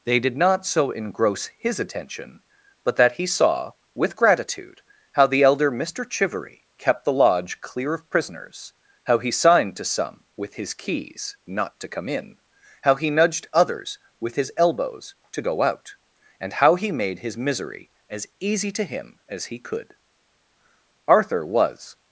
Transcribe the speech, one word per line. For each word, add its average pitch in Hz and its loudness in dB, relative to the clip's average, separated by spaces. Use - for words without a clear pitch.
They 123 2
did 120 -2
not 185 2
so 139 0
engross 107 -2
his 226 -4
attention, - -10
but 120 0
that 123 6
he - -4
saw, 78 0
with 147 -2
gratitude, - 2
how 139 6
the 135 4
elder 139 6
Mister 135 -6
Chivery 139 -4
kept - 2
the 143 2
Lodge 95 4
clear 131 -6
of - -10
prisoners; - -6
how 120 2
he 120 -4
signed 143 4
to 98 -10
some, - -6
with 101 -8
his 104 -8
keys, - -8
not 98 -6
to 90 -12
come 92 -8
in, 127 -8
how 139 4
he 151 -2
nudged 160 0
others 110 0
with 117 -4
his - -4
elbows 110 -2
to 139 -6
go 95 -2
out, - -4
and 98 -8
how 156 4
he 202 -4
made 101 -4
his 110 -8
misery 95 -6
as 107 -10
easy 202 -4
to 214 -4
him 101 -10
as 95 -10
he 117 -12
could. - -10
Arthur 151 4
was 87 -2